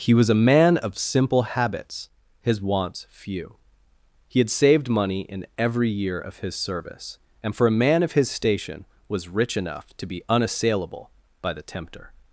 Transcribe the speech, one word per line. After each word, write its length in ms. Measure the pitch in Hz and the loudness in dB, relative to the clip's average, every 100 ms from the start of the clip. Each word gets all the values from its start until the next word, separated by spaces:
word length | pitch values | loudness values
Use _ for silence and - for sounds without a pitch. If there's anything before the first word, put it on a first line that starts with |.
He 140 | - | 4
was 160 | 117 113 | 4 6
a 20 | |
man 440 | 107 117 147 170 170 | 4 6 6 6 4
of 200 | 107 - | 0 -6
simple 460 | - 131 135 127 | -2 0 2 2
habits, 640 | 110 127 120 90 - - - _ _ _ | 0 -2 -2 -4 -10 -18 -18 _ _ _
his 180 | 120 107 | -4 -2
wants 460 | 98 98 90 - - | 0 -2 -2 -8 -20
few. 460 | - - 92 78 - _ _ _ _ _ _ _ | -18 -10 -8 -10 -18 _ _ _ _ _ _ _
He 120 | 127 | 0
had 100 | 117 | 0
saved 400 | - 143 156 123 | 2 4 4 2
money 380 | 110 98 95 - | 0 0 -4 -6
in 160 | 95 - - | -10 -10 -4
every 320 | 117 117 117 | -2 0 -2
year 280 | 101 98 90 | 0 -4 -4
of 200 | 95 - | -10 -10
his 160 | 95 | -10
service; 640 | - - 87 - - - - _ _ | -8 -6 -8 -10 -16 -18 -20 _ _
and 100 | 107 | -10
for 140 | - 117 | 2 2
a 140 | 110 | 4
man 200 | 127 165 | 4 2
of 100 | 170 | 2
his 180 | 151 127 | 0 0
station 540 | - 117 101 - 80 - _ _ | -2 -2 -2 -6 -14 -16 _ _
was 180 | 101 90 | -8 -4
rich 300 | 95 107 107 | -2 -2 -2
enough 360 | 87 73 - - | -6 -10 -16 -14
to 100 | 87 | -10
be 160 | 87 - | -10 0
unassailable 840 | 117 113 - 113 104 90 - - _ _ _ | 0 0 0 0 0 -4 -12 -18 _ _ _
by 120 | 90 | -8
the 100 | 80 | -8
tempter. 500 | - 110 85 - - - _ | -12 -12 -12 -16 -20 -20 _